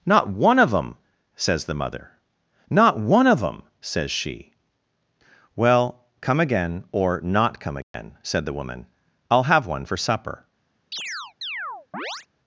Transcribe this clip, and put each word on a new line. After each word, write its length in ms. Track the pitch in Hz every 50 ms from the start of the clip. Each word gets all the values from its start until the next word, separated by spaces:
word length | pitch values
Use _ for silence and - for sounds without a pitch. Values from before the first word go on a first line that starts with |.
| _
"Not 240 | 175 202 202 123 104
one 300 | 92 98 131 214 254 262
of 140 | 240 147 104
'em?" 220 | 85 65 58 - _ _ _ _ _ _ _ _
says 300 | - - - 87 78 -
the 80 | - 78
mother. 380 | 73 69 62 - - - - _ _ _ _ _ _ _ _ _ _ _ _
"Not 300 | 139 185 226 220 - 113
one 280 | 107 107 180 233 262
of 160 | 262 220 135 98
'em," 200 | 71 57 - - _ _ _
says 300 | - - - 87 73 69
she. 420 | - - - 76 62 57 - _ _ _ _ _ _ _ _ _ _ _ _ _ _ _ _ _ _ _ _ _ _
"Well, 500 | - 117 120 123 120 123 123 - _ _ _ _ _
come 180 | - - 127 151
again, 460 | 170 123 120 95 87 85 85 92 - _
or 280 | - 101 95 90 90 85
not 380 | 85 87 98 104 113 113 90 -
come 180 | - - 71
again," 400 | 69 65 _ - 58 55 55 69 _ _
said 220 | - - 87 76
the 80 | 76 69
woman 320 | 71 67 62 62 62 64 _ _ _ _ _ _ _ _ _
"I'll 140 | 120 127 127
have 220 | 139 170 156 127
one 180 | 90 76 67
for 140 | 67 - 92
supper." 500 | 87 - - 113 110 - - - - _ _ _ _ _ _ _ _ _ _ - - - - - 906 932 906 784 _ 1077 1077 1077 960 719 554 659 784 571 _ - - 359 - - - - _ _ _ _